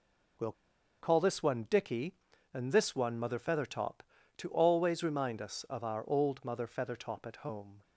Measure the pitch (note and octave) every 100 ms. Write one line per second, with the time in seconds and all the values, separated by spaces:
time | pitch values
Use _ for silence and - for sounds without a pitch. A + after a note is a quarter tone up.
0 | _ _ _ _ A2+ - _ _ _ _
1 | - D#3+ F#3+ - D#3 A#2+ A2 G3+ - A#2
2 | D#3+ _ _ _ _ C3+ B2+ F#3+ - C3
3 | A#2+ A#2 A#2 A#2+ - D#3 B2 A#2+ G#2+ -
4 | - _ _ - - - E3+ E3+ F3 E3+
5 | E3+ C#3+ C3 A2 G#2 - - B2+ A2+ A2
6 | - C#3+ C#3+ C3+ A#2+ A#2 A#2 - B2 A#2+
7 | - G#2 A#2 - D3+ G#2 G2+ G2+ _